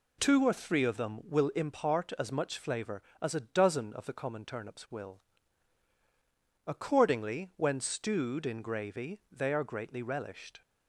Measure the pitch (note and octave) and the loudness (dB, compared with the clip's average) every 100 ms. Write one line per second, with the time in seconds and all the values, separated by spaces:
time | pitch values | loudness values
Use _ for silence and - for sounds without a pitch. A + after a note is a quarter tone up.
0 | _ _ - C#4 C4 - - D#3 B2 A2 | _ _ 4 6 6 2 0 2 2 2
1 | A2 G#2+ - D3 C#3+ - D#3 - D3+ D#3+ | -4 -6 0 2 4 2 -2 -2 0 0
2 | F3 - A2+ C3+ - - - A#2 A2 G2+ | 0 -6 -4 -2 -4 -6 -4 -4 -4 -10
3 | _ _ D#3+ D#3+ A2+ F3+ F#3+ D#3 G#2+ A2 | _ _ -4 -4 -2 4 4 4 -4 -8
4 | - - C3+ A2 G#2+ B2 G#2 - - A2+ | -10 -8 -8 -8 -8 -10 -10 -14 -12 -10
5 | G2 F#2+ _ _ _ _ _ _ _ _ | -10 -14 _ _ _ _ _ _ _ _
6 | _ _ _ _ _ _ - D3 - C#4 | _ _ _ _ _ _ -10 -8 2 6
7 | G#3+ A#2+ G#2+ B2+ F#3+ - D3+ C#3 - - | 6 4 0 -6 -8 0 2 2 -4 -4
8 | G#3+ G3+ A#2+ C#3 C#3+ A2+ G#2+ A2 G#2 A#2 | 0 0 0 -2 -4 -6 -4 -4 -4 -6
9 | B2+ G#3 _ - C3+ D3 D3 A2+ A2+ B2 | -8 -10 _ -4 0 0 -2 -6 -6 -6
10 | A#2+ C#3 G#2 - - - _ _ | -4 -4 -6 -12 -18 -20 _ _